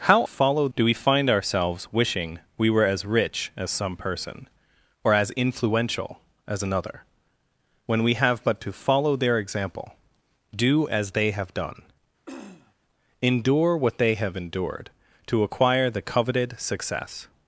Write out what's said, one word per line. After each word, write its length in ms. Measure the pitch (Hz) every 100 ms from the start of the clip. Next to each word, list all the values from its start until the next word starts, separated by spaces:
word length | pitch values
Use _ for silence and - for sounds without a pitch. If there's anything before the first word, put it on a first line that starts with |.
How 180 | - 214
follow 460 | - - 135 147 143 127
do 80 |
we 80 | 113
find 360 | 113 - 139 135
ourselves 600 | 104 - 95 87 87 -
wishing 480 | 110 120 95 82 82 _ -
we 140 | 110
were 160 | 110 101
as 180 | 95
rich 460 | 101 113 95 - - -
as 120 | 92
some 240 | - 98 90
person, 520 | 95 85 - - 131 _ _ _ _ _
or 100 | 110
as 200 | 104 104
influential 880 | 127 127 - 113 113 117 - - - _ _ -
as 160 | 104
another; 400 | 98 95 - - _ _ _ _ _ _ _ _ -
when 180 | 113
we 100 | 117
have 300 | 117 131 120
but 160 | - 104
to 100 | 101
follow 460 | - - 135 147 135
their 220 | 123 117
example, 560 | 101 104 95 - - - _ _ _ _ _
do 320 | 101 123 151 151
as 240 | 107 98
they 220 | 110 107
have 200 | 101 92
done, 300 | - 78 - _ _ _ _ - 262 202 185 _ _ _ _ _ _
endure 560 | 123 123 113 143 170 170
what 220 | 127 -
they 160 | 113
have 220 | 107 104 90
endured 560 | 87 92 87 80 - _ _ _ -
to 160 | 117
acquire 480 | 104 - 127 131 131
the 120 | 104
coveted 520 | - 123 117 123 123 120
success. 680 | - 98 - - - - - _